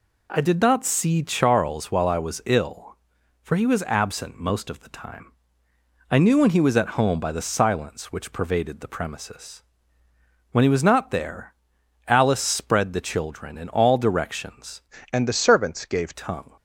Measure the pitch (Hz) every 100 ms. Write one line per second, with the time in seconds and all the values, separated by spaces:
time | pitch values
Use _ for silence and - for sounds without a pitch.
0 | _ _ _ - 151 175 226 262 - -
1 | 165 165 147 - 127 120 76 76 - 95
2 | 90 85 82 - - 123 78 - - _
3 | _ _ _ _ - 175 240 233 - 107
4 | 104 - 80 - 87 104 - - - -
5 | - - - _ _ _ _ _ _ _
6 | _ 127 190 277 269 175 143 117 107 -
7 | 107 85 80 82 - - 110 90 73 -
8 | - - - - 87 90 78 71 - -
9 | 80 73 - - - - _ _ _ _
10 | _ _ _ _ _ 120 135 135 170 247
11 | - 87 78 87 - _ _ _ _ _
12 | - 123 135 135 - - _ 107 98 90
13 | - - 80 76 73 - 98 - 117 127
14 | 117 90 78 - - - - - _ -
15 | - 127 120 - - 214 95 - - 90
16 | 85 - - 80 - _